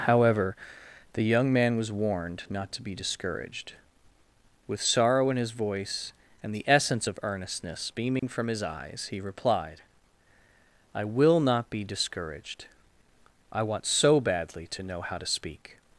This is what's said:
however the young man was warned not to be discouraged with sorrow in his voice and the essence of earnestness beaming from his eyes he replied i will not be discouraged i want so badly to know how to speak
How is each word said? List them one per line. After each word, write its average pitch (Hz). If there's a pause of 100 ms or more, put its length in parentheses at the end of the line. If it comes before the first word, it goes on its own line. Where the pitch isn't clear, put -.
however 113 (580)
the 110
young 117
man 120
was 110
warned 98
not 98
to -
be 104
discouraged - (920)
with 104
sorrow 127
in 127
his 117
voice 104 (300)
and 107
the 104
essence 139
of 101
earnestness 92
beaming 127
from 117
his 110
eyes 76
he 101
replied 95 (1120)
i 104
will 143
not 123
be 107
discouraged 87 (880)
i 110
want 107
so 147
badly 87
to -
know 92
how 90
to 78
speak - (220)